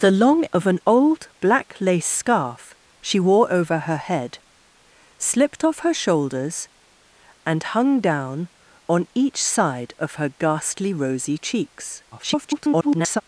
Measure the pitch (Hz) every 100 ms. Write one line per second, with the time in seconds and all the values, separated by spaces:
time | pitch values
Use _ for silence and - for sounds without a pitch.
0 | 196 190 240 320 311 185 190 180 - 240
1 | 294 311 - _ 180 247 - - 185 175
2 | - - - 226 127 120 - - _ _
3 | - 202 180 202 214 180 165 160 165 151
4 | - 165 123 - _ _ _ _ _ _
5 | _ _ - 233 285 - 320 302 339 320
6 | - 160 139 131 143 - - _ _ _
7 | _ _ - _ - 160 - 220 262 277
8 | 196 147 131 139 175 _ _ _ - 170
9 | - 247 269 - - - 170 123 120 -
10 | 156 - 147 - 160 156 - - 196 175
11 | 135 131 - 151 - 233 156 - - -
12 | _ 117 - 294 - 294 294 220 294 175
13 | 165 220